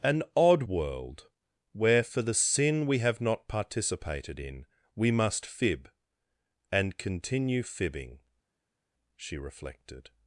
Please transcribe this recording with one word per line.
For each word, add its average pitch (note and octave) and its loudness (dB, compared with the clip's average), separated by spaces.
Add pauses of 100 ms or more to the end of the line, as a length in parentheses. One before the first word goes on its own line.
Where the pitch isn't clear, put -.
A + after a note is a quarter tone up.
An C#3+ 2 (120)
odd E3 6
world, C#2+ -4 (440)
where A2+ 6
for - -2
the A2 0
sin D3+ 2
we C#3 2
have A#2 2
not A2+ 0
participated E2 -4
in C2+ -10 (300)
we A#2 4
must A2 2
fib D#2+ -2 (840)
and G2 -2
continue B2+ -2
fibbing, C#2 -6 (960)
she - -10
reflected. C2+ -12 (160)